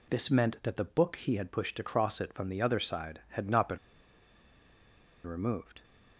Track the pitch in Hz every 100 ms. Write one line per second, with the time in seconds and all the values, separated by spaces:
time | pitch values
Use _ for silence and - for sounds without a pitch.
0 | _ 123 - 131 117 - 120 107 101 -
1 | - - - 104 95 - 98 - - 117
2 | 107 - 95 - 95 95 120 110 - 85
3 | 80 78 - - 104 113 104 90 - -
4 | _ _ _ _ - - - - - -
5 | - - 87 85 107 98 - - - -
6 | -